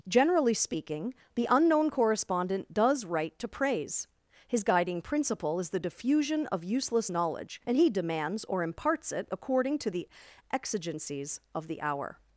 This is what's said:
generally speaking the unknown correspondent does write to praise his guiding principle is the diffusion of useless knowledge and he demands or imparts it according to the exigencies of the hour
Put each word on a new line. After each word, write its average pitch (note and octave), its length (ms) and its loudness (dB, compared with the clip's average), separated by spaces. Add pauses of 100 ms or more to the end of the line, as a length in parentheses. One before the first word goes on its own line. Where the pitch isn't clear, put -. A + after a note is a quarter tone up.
generally B3+ 480 4
speaking D#3+ 580 -4 (220)
the A#3+ 140 0
unknown D#4 400 6
correspondent G3 840 0
does A#3+ 320 2
write E3 340 -4
to A#3 80 -8
praise B3 600 -4 (400)
his A3+ 160 0
guiding F3+ 380 2
principle F3 580 -2
is F3 100 -4
the F#3 100 -2
diffusion C#4+ 680 0
of E3+ 160 -4
useless A#3 460 -2
knowledge E3+ 600 -2
and B3+ 100 2
he D#4+ 140 6
demands E3+ 560 -2
or F#3 160 0
imparts C#4+ 480 -2
it D#3 200 -4
according C4 480 0
to A3 100 -2
the F3 180 -4 (460)
exigencies D3+ 880 -6 (120)
of D#3+ 140 -6
the D#3+ 140 -6
hour C#3+ 380 -4 (160)